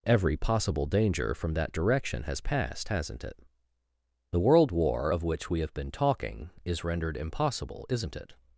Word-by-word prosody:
Every 95 -10 +4
possible 100 -9 0
danger 100 +3 +1
from 85 -1 -3
that 80 0 -1
direction 120 +11 +1
has - - -5
passed, - - -3
hasn't - - -4
it? - - -10 0.9
The 85 - +2
world 150 - +7
war 85 -1 +1
of 85 -1 +1
which 85 +1 -3
we 85 -2 +1
have 80 - -4
been 70 -2 -6
talking 135 - -1
is 85 -2 -3
rendered 85 -2 -2
impossible, 125 - -3
isn't 125 -3 -2
it?" - - -13
85 Hz, 170 wpm, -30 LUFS, 80-115 Hz, 0.9 s, world